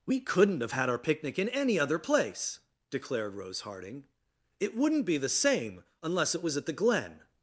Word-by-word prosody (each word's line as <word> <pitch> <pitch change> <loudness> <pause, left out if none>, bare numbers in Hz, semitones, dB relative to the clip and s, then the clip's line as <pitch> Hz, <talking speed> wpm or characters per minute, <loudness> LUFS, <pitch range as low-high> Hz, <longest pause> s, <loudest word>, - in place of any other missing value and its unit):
"We 260 +1 +1
couldn't 200 - +3
have 115 - -3
had 130 -1 0
our 120 - +1
picnic 150 +4 -2
in 190 +3 +1
any 255 -6 +1
other 155 +4 +1
place," 295 +7 0 0.3
declared 105 -3 -5
Rose 95 -2 -7
Harding; 105 +8 -12 0.5
"it 205 +2 -2
wouldn't 295 +2 +2
be 165 -6 +1
the 135 -1 -2
same 125 - +2 0.2
unless 165 0 +1
it 170 - -5
was 165 -3 -1
at 145 - -4
the 165 - -2
Glen." 220 +10 0
160 Hz, 195 wpm, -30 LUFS, -, 0.5 s, couldn't